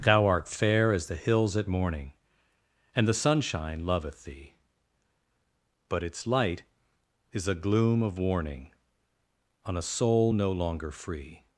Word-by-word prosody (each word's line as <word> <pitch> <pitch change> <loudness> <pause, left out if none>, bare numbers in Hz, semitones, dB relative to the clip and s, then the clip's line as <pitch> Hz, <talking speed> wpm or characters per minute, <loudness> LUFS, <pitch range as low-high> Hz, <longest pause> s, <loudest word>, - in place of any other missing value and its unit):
Thou 105 -1 +7
art 90 -5 +2
fair 110 0 +3
as 90 -5 -1
the - - -7
hills 110 -3 +1
at 105 -1 -1
morning. 85 -7 -3 0.8
And 115 -3 +3
the 115 - +4
sunshine 95 - 0
loveth 90 -5 -3
thee. - - -17 1.3
But 85 - -2
its 85 0 -7
light 115 -8 0 0.7
is 100 -3 -5
a 100 - +1
gloom 110 +6 +2
of 105 -5 -2
warning 85 -8 -3 0.9
On 95 - -5
a 85 - -3
soul 115 +5 +3
no 100 -3 +1
longer 80 -4 -4
free. 75 -3 -11
95 Hz, 140 wpm, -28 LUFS, 85-110 Hz, 1.3 s, Thou